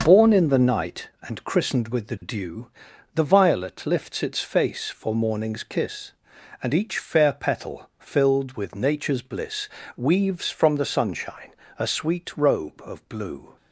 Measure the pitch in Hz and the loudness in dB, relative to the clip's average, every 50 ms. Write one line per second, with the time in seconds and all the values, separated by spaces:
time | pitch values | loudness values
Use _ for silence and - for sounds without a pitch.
0 | - 156 185 208 220 226 214 190 170 147 139 127 127 127 117 92 82 85 _ - | 8 8 8 8 8 6 6 6 4 4 4 4 4 4 2 0 -2 -4 _ -12
1 | - - _ _ - - 113 - _ - - 185 151 - - 127 113 107 120 120 | -16 -16 _ _ -10 -10 -10 -10 _ 0 0 0 0 2 -2 -2 -2 -2 -4 -6
2 | 107 - 120 - - - 117 104 92 85 85 107 120 _ _ - - - - - | -4 -6 -10 -10 -8 -8 -6 -6 -6 -6 -10 -12 -14 _ _ -20 -20 -20 -20 -20
3 | _ _ _ - 156 131 185 196 190 180 127 95 92 92 _ - - 147 175 156 | _ _ _ -2 2 4 6 6 6 6 4 2 -2 -8 _ -8 -2 -2 -2 -2
4 | - - - - - 135 - - - - - 180 151 123 - - - - - - | -2 -6 -6 -4 -4 -4 -4 -6 -8 -2 0 0 0 0 -4 -8 -10 -10 -12 -8
5 | - 110 110 113 113 110 110 107 110 110 110 110 - _ - 175 135 - - - | -6 -4 -2 0 0 0 -2 -2 -4 -6 -6 -8 -10 _ -4 -4 -4 -4 -6 -14
6 | - - _ _ _ _ _ - - - - _ - 123 131 180 220 220 - - | -14 -18 _ _ _ _ _ -20 -20 -20 -14 _ -4 0 0 0 -2 -2 -8 -10
7 | - - - 160 151 147 135 - - - 131 - - - 69 - - _ _ _ | -8 0 2 4 4 4 2 0 -2 -2 -2 -2 -6 -10 -10 -10 -14 _ _ _
8 | - - - 143 139 139 135 139 139 127 - - 101 92 - 101 110 143 151 147 | -20 -2 2 4 4 4 4 2 -2 -4 -6 -8 -8 -6 -4 -2 -2 -2 -2 -2
9 | - - 143 123 - _ 107 92 80 - - - - - - - - - - - | -2 -2 -2 -2 -4 _ -6 -6 -6 -6 -6 -8 -8 -10 -12 -18 -18 -18 -10 -4
10 | 120 139 175 196 196 190 185 170 - - - - 165 156 151 143 139 - - 143 | 0 2 2 2 2 0 -2 -4 -6 -8 0 2 2 2 4 2 -2 -2 0 -2
11 | 120 104 - - - - - - - - _ _ - - - - 120 - - - | -2 -2 -4 -6 -10 -12 -12 -14 -20 -20 _ _ -20 -20 -8 -6 -4 -4 -4 -4
12 | - 156 175 175 _ - - 151 147 143 123 90 80 73 _ - - - 95 - | -2 -2 -4 -4 _ -12 -4 2 2 2 2 2 -2 -8 _ -16 -14 -14 -14 -14
13 | _ _ - 110 104 90 73 69 69 - - _ _ _ | _ _ -8 -6 -6 -6 -6 -10 -12 -20 -20 _ _ _